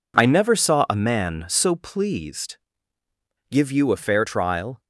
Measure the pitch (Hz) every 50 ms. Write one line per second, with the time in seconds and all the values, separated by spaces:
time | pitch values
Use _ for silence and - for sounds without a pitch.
0 | _ _ - - 117 123 143 180 214 233 226 - - - 160 147 - - 104 104
1 | 104 117 120 110 92 85 82 80 82 90 - - - 185 170 170 - - - 202
2 | 202 208 170 98 78 76 - - - - - _ _ _ _ _ _ _ _ _
3 | _ _ _ _ _ _ _ _ _ _ 123 139 147 135 135 143 143 131 101 -
4 | - - 101 104 110 - - 107 90 90 90 85 92 120 131 - _